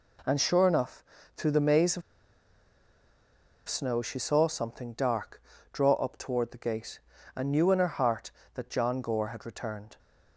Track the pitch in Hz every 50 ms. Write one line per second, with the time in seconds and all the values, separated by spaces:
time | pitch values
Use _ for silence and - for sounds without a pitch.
0 | _ _ _ - - - 139 139 - - 175 175 190 185 175 139 127 - - -
1 | _ _ - - - _ _ - - 156 143 151 147 147 151 156 170 175 - 175
2 | - _ _ _ _ _ _ _ _ _ _ _ _ _ _ _ _ _ _ _
3 | _ _ _ _ _ _ _ _ _ _ _ _ _ - - - 139 127 120 120
4 | 120 - - 127 - - 151 147 160 160 - - 117 113 - - 127 120 113 -
5 | 135 127 117 110 - - - - _ - - - - _ - - 143 139 139 -
6 | 131 127 - _ - - 127 123 120 117 - 120 - 120 110 113 - - - -
7 | _ _ _ - - - _ - 131 139 143 151 165 185 190 185 180 165 - -
8 | 135 120 113 110 - - _ - - _ _ - 123 _ - 123 117 120 127 131
9 | 120 117 113 110 107 107 117 110 - 117 107 - - 113 107 104 104 107 - _
10 | _ _ _ _ _ _ _